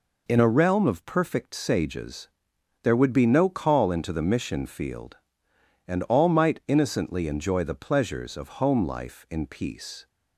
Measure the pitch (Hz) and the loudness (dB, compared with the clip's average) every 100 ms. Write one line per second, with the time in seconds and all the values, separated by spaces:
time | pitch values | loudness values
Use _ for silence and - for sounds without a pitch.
0 | _ _ - 120 117 117 175 202 165 87 | _ _ 2 4 6 6 4 4 2 -2
1 | - 180 175 131 - - - 107 76 64 | -4 -4 -2 -4 -8 -10 -2 0 0 -6
2 | 57 - - _ _ _ _ _ 123 120 | -12 -14 -20 _ _ _ _ _ 0 4
3 | 135 123 117 143 185 - 156 147 98 85 | 4 4 4 4 2 0 0 2 2 0
4 | 80 80 80 120 - 73 65 - 69 60 | -2 -2 0 -2 -2 -6 -6 -8 -8 -8
5 | 58 - _ _ _ _ _ _ - 90 | -14 -20 _ _ _ _ _ _ -6 -6
6 | - 123 175 160 160 - - 147 139 110 | 0 2 4 2 2 -2 0 0 0 -2
7 | 80 90 80 73 92 92 78 73 - 143 | -4 -4 -2 -2 -2 -2 -2 -8 -2 -2
8 | 107 67 62 - 73 - 135 131 78 62 | -2 -8 -10 -12 -14 -4 0 0 -2 -4
9 | 62 - _ 80 76 - 71 53 - - | -10 -16 _ -6 -6 -6 -8 -8 -16 -16
10 | - _ _ | -20 _ _